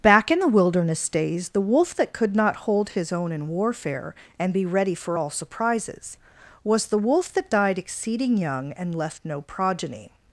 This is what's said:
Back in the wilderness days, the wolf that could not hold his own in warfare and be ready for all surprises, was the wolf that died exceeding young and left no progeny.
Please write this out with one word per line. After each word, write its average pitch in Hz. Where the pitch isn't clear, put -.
Back 214
in 339
the 381
wilderness 175
days, 165
the 202
wolf 247
that -
could 208
not 214
hold 208
his 175
own 175
in 151
warfare 160
and 185
be 190
ready 190
for 170
all 151
surprises, -
was 214
the 214
wolf 269
that -
died 202
exceeding 226
young 139
and 180
left 156
no 147
progeny. 170